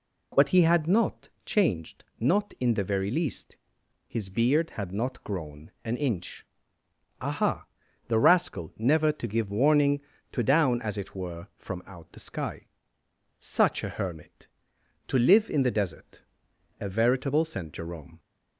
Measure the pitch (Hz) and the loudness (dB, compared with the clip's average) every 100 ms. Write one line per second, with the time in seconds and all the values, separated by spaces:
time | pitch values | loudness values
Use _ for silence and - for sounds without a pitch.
0 | _ _ _ - 147 180 165 170 151 208 | _ _ _ 0 4 4 4 2 2 2
1 | 180 - - _ - - 170 82 80 - | 0 -4 -20 _ -2 2 2 0 -8 -18
2 | - _ 117 202 - - 123 104 95 98 | -20 _ 2 2 -2 -2 0 0 0 0
3 | 95 139 160 - - - _ _ _ _ | 0 0 -2 -4 -12 -20 _ _ _ _
4 | _ 117 95 95 117 147 165 - 92 98 | _ -6 -2 0 2 2 -2 -6 -4 -2
5 | 127 - - 95 76 73 80 _ 110 123 | -4 -4 -4 -4 -4 -10 -16 _ -4 0
6 | 143 92 - - _ _ _ _ _ _ | 0 -2 -4 -14 _ _ _ _ _ _
7 | _ _ 143 147 202 82 - _ _ _ | _ _ -6 0 -2 -2 -12 _ _ _
8 | _ 113 139 180 - 95 80 - 117 151 | _ 4 6 4 0 -8 -8 -2 0 2
9 | 151 147 107 110 101 101 143 151 143 143 | 0 -2 -2 -2 0 2 4 4 2 0
10 | _ _ _ - 113 156 143 120 110 101 | _ _ _ -2 2 2 2 0 -2 -4
11 | 92 95 90 85 90 _ - 92 - 90 | -6 -6 -6 -6 -12 _ -6 -6 -6 -14
12 | 82 - - - 131 76 _ _ _ _ | -14 -14 -10 -6 -6 -8 _ _ _ _
13 | _ _ _ _ - - 202 - 98 - | _ _ _ _ -8 2 2 2 -6 -2
14 | 95 82 - _ - _ _ _ _ _ | -4 -4 -14 _ -20 _ _ _ _ _
15 | - 131 123 214 - 147 127 107 95 76 | -2 0 6 4 4 0 2 2 -2 -4
16 | _ - _ _ _ _ _ _ 104 98 | _ -20 _ _ _ _ _ _ -4 2
17 | 120 131 139 147 165 95 80 - 85 82 | 2 2 0 -2 -2 -4 -6 -8 -6 -8
18 | 73 82 _ _ _ | -12 -20 _ _ _